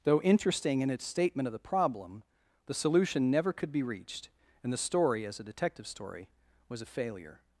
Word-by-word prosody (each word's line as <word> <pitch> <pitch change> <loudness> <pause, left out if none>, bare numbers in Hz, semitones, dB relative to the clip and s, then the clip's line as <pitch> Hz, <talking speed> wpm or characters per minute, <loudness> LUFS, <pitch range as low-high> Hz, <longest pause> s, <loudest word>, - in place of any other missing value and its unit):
Though 150 +1 +5
interesting 185 -8 +4
in 135 - +1
its 130 -2 -4
statement 175 -7 0
of - - -5
the 110 - -9
problem, 105 - -1 0.4
the - - -6
solution 155 -5 +3
never 160 +7 +3
could 175 -2 -6
be 145 -2 0
reached, 110 -8 -8 0.3
and 125 - -3
the 125 - -2
story, 125 -13 +2
as 105 +1 -9
a - - -11
Detective 110 +1 -5
Story, - - -11 0.4
was 120 - -9
a - - -10
failure. 95 - -8
130 Hz, 190 wpm, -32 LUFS, 110-170 Hz, 0.4 s, Though